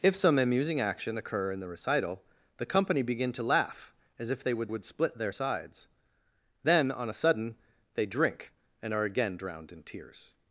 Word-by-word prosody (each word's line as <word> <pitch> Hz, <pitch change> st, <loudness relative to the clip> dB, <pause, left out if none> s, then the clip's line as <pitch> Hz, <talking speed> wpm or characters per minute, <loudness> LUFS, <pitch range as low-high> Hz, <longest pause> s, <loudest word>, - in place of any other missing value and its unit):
If 190 Hz, 0 st, +6 dB
some 180 Hz, -7 st, +6 dB
amusing 130 Hz, +4 st, +2 dB
action 105 Hz, +2 st, -2 dB
occur 95 Hz, -3 st, -2 dB
in 95 Hz, -, -5 dB
the 95 Hz, -, -8 dB
recital, 85 Hz, -1 st, -1 dB, 0.3 s
the -, -, -4 dB
company 190 Hz, -8 st, +3 dB
begin 125 Hz, +1 st, -1 dB
to 120 Hz, -, -4 dB
laugh -, -, +1 dB, 0.2 s
as 115 Hz, +2 st, -5 dB
if 135 Hz, +1 st, -3 dB
they 125 Hz, -, +1 dB
would 115 Hz, -2 st, -3 dB
would 110 Hz, -3 st, -6 dB
split -, -, -1 dB
their -, -, -2 dB
sides; -, -, -4 dB, 0.8 s
then 155 Hz, -4 st, +6 dB
on 125 Hz, -3 st, -5 dB
a 110 Hz, -, -6 dB
sudden 115 Hz, -9 st, +2 dB, 0.4 s
they -, -, +1 dB
drink -, -, 0 dB, 0.3 s
and 110 Hz, -1 st, -5 dB
are 105 Hz, 0 st, +1 dB
again 100 Hz, -3 st, 0 dB
drowned 85 Hz, -4 st, -9 dB
in 80 Hz, -3 st, -17 dB
tears. -, -, -14 dB
115 Hz, 190 wpm, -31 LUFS, 100-135 Hz, 0.8 s, If